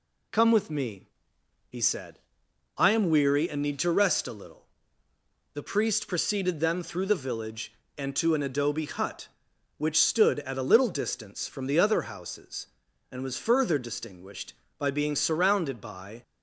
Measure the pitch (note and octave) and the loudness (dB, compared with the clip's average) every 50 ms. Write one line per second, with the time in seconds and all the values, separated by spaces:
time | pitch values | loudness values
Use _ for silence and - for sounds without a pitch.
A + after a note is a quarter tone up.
0 | _ _ _ _ _ _ - G#3+ A3+ A3+ A3+ G#3+ G3+ - D#3 D3 C3+ A#2 G2+ F#2+ | _ _ _ _ _ _ 2 4 6 6 6 4 2 0 -4 -2 -2 -4 -6 -10
1 | - _ _ _ _ _ _ _ _ _ _ _ _ _ - A#2+ A2+ - - G#2+ | -16 _ _ _ _ _ _ _ _ _ _ _ _ _ -6 -4 -4 -2 -4 -4
2 | F#2 E2+ D#2 _ _ _ _ _ _ _ _ _ _ _ _ - D#3 F#3+ A3 A3+ | -8 -12 -16 _ _ _ _ _ _ _ _ _ _ _ _ 2 4 4 4 4
3 | G#3 E3+ D#3+ D3 C#3+ C#3 C#3+ D3 D#3 F3 D3 C#3+ C#3+ D3 C#3+ C3 - F3 E3+ F#3+ | 2 4 4 4 4 4 4 2 0 0 -2 -2 -2 -2 -2 0 0 2 4 4
4 | G3+ F3+ - - - C3 A2+ G2+ F#2+ E2+ D#2 - _ _ _ _ _ _ _ _ | 4 2 2 -2 -4 -6 -10 -10 -12 -14 -16 -20 _ _ _ _ _ _ _ _
5 | _ _ _ _ _ _ _ _ _ _ _ D3 C#3 - - G#3 A3 A3+ - - | _ _ _ _ _ _ _ _ _ _ _ -10 -8 -2 0 2 2 2 0 -2
6 | - - F#3+ D#3 - - G#3 G3+ F#3 F3 E3+ D3 D3+ E3 E3+ F#3 E3+ - - F3 | -2 -2 -2 -2 -2 0 -2 0 0 0 0 2 0 0 0 -2 -4 -4 -2 -2
7 | F#3+ F#3 G#3 D#3 B2+ C3 A#2+ A2+ A2 A2 A2+ A2 - - _ _ _ _ _ - | 2 2 0 0 0 -4 -4 -2 -4 -6 -6 -8 -10 -12 _ _ _ _ _ -6
8 | C#3 C#3 C#3 - D#3+ E3 D#3+ D3 C#3+ C#3 B2+ C#3+ C#3+ D3 C#3+ D3+ D#3 - - - | -6 -4 -2 0 2 2 2 2 0 -2 0 0 0 2 0 0 -4 -4 -2 -4
9 | G#3+ B2+ - - - - _ _ _ _ _ _ _ _ _ _ D3 D#3 D3+ - | -4 -4 -4 -12 -18 -20 _ _ _ _ _ _ _ _ _ _ -2 0 2 2
10 | - - - A#3 G#3 E3 B2+ B2+ C#3 C3+ C3+ C3 C3 C#3 G3 B3 C4+ G#3+ C#3+ - | 0 0 4 4 4 4 4 0 -4 -4 -4 -4 4 6 6 6 6 4 0 -2
11 | B2+ - - - G#2+ G2 - - - - - C#3 C3 C3 C#3+ D#3+ F#3+ G3+ G#3+ F3+ | -4 -4 -4 -8 -12 -14 -10 -10 -12 -8 -6 -6 -2 2 4 4 4 4 2 0
12 | A#2+ - G#2+ F#2+ F2 - - - - _ - - - _ _ _ _ _ _ _ | 0 -4 -10 -10 -10 -12 -14 -14 -16 _ -14 -14 -14 _ _ _ _ _ _ _
13 | _ _ B2+ B2+ C3 C3 B2 - - A3 A#3+ C4+ B3+ F3+ E3 C#3 A2+ A#2 - - | _ _ -8 -6 -6 -6 -6 -4 2 2 4 4 4 2 2 0 0 -4 -8 -8
14 | - G#2+ F#2 F2+ F#2 G2 G2+ - - - - _ _ _ _ _ C#3+ C#3+ C3+ D3 | -10 -12 -12 -12 -14 -12 -10 -12 -12 -12 -14 _ _ _ _ _ -4 -2 0 0
15 | D3 D3+ D3 D3 - - D#3+ D#3+ F3+ G3 G#3 G3+ E3+ C#3+ B2+ A2+ - A2 G2 F#2 | 0 0 0 -2 0 -2 0 2 2 2 2 2 0 -2 -4 -6 -8 -12 -10 -10
16 | F#2 G2+ A2 A#2+ - _ _ _ | -12 -12 -12 -14 -16 _ _ _